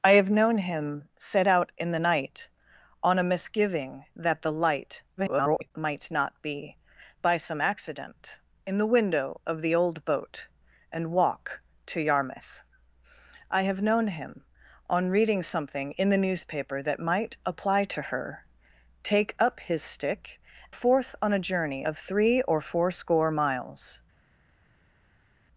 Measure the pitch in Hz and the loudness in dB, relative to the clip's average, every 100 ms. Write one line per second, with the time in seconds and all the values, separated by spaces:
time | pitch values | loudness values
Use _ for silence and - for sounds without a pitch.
0 | 190 202 190 214 226 226 180 160 147 147 | 8 6 6 4 4 2 0 -2 -4 -6
1 | 147 _ - 196 190 180 165 - 170 165 | -12 _ 2 4 6 4 2 -4 -2 0
2 | 170 165 - - - _ _ - _ _ | 2 2 -2 -12 -16 _ _ -20 _ _
3 | 180 185 180 180 - 214 208 165 135 135 | 2 2 2 0 0 0 0 0 -6 -12
4 | - - 165 156 160 156 165 139 - - | -18 -4 -2 0 -2 2 2 0 -4 -14
5 | _ - 190 143 143 156 - - 156 147 | _ -6 -2 0 2 0 -4 -6 -6 -4
6 | - 156 139 _ 151 143 156 - _ - | -4 -2 -2 _ -10 -8 -12 -20 _ -20
7 | - _ 175 170 - 156 160 208 - 139 | -20 _ 0 2 0 0 -2 -2 -6 -8
8 | - - - - _ _ - 196 214 240 | -12 -16 -20 -20 _ _ -4 -2 2 2
9 | 208 156 135 - - 160 165 170 175 160 | 4 0 -2 -6 -6 -2 0 2 2 -2
10 | 160 143 - - - _ _ _ _ 165 | -2 -2 -4 -16 -18 _ _ _ _ -8
11 | 165 175 156 - - - _ _ - 170 | -2 2 2 0 -14 -16 _ _ -8 -4
12 | 151 143 131 - - - _ _ _ _ | 0 0 0 -10 -16 -20 _ _ _ _
13 | _ - - - - 190 190 190 214 226 | _ -20 -20 -20 -4 -2 0 0 2 2
14 | 220 160 - - _ _ - - - 175 | 0 -6 -10 -14 _ _ -20 -20 -2 0
15 | 185 196 220 202 165 170 143 143 139 - | 2 2 2 0 0 -2 -4 -6 -8 -2
16 | 196 196 190 185 - 151 - 139 143 - | 2 2 2 -2 -2 -6 -6 -4 -4 -4
17 | 165 185 233 - - 175 196 196 202 - | -2 -2 -4 -6 -8 -4 0 0 0 -6
18 | - 127 143 156 _ _ _ _ _ _ | -6 -6 -6 -12 _ _ _ _ _ _
19 | - 208 208 - 233 - - 165 - - | 0 0 0 0 0 0 -4 -2 -2 -2
20 | 143 202 - - _ - - - 247 262 | -4 -6 -10 -20 _ -20 -20 -2 2 2
21 | 254 - 214 202 180 185 156 135 - 156 | 0 -4 0 0 -2 -2 -2 -4 -6 -6
22 | - 196 220 254 - 156 - 175 175 180 | -4 2 4 2 2 -2 0 0 2 0
23 | - 165 160 151 147 127 - 139 - - | 2 2 2 0 0 -2 -6 -2 -2 -4
24 | _ _ _ _ _ _ _ _ _ _ | _ _ _ _ _ _ _ _ _ _
25 | _ _ _ _ _ | _ _ _ _ _